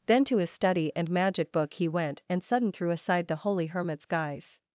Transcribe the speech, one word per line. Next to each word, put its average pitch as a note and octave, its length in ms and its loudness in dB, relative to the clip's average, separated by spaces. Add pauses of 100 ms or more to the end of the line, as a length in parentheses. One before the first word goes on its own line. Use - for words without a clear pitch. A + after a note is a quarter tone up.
Then B3 200 6
to B3+ 120 2
his F3 120 2
study F3+ 460 2
and E3 140 -2
magic F3+ 420 0
book D#3 220 0
he E3+ 140 0
went D#3+ 420 -2
and F3+ 140 0
sudden A#3+ 280 2
threw E3+ 200 -2
aside F3 360 0
the D#3+ 100 -2
holy F#3 300 0
Hermit's E3+ 380 -4
guise. D#3 560 -4 (180)